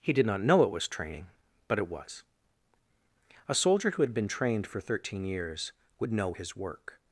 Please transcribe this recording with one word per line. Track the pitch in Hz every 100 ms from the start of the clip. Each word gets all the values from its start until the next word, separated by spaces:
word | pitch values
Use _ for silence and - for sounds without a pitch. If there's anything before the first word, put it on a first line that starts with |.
He | -
did | 131
not | 113 98
know | 113 185
it | 113
was | 85 -
training, | - 80 76 90 _ _ _ _
but | 104
it | 87
was. | 80 - - _ _ _ _ _ _ _ _ _ _ _ - -
A |
soldier | 135 180 202 127
who | -
had | 131
been | 113 104
trained | - 127 110
for | 95 104
thirteen | - 113 - 101
years | 95 92 85 80 - _ _ _
would | 120
know | 110 95
his | 85 87 -
work." | 95 76 - - _